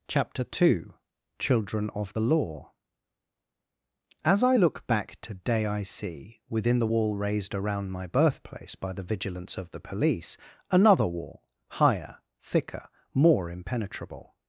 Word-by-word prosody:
CHAPTER - - -1
two - - +2 0.4
CHILDREN 110 -3 0
OF 105 -1 -6
THE 110 - -2
LAW 110 - 0 1.5
As 195 +8 +5
I 255 0 +6
look 180 -9 +2
back 110 -4 -2
to 110 - -8
day 110 +3 -1
I 105 0 -2
see, 100 +2 -2
within 120 +2 +1
the 115 - +2
wall 110 -2 +1
raised 105 -1 -2
around 100 -1 -3
my 95 0 -6
birthplace - - 0
by 95 0 -6
the 95 - -7
vigilance 90 -2 -4
of 90 -2 -8
the - - -11
police, - - 0 0.3
another 195 - +7
wall, 85 -1 -8 0.2
higher, - - +1 0.2
thicker, - - -3 0.3
more 140 - +5
impenetrable. 95 +5 -7
105 Hz, 135 wpm, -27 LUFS, 95-115 Hz, 1.5 s, another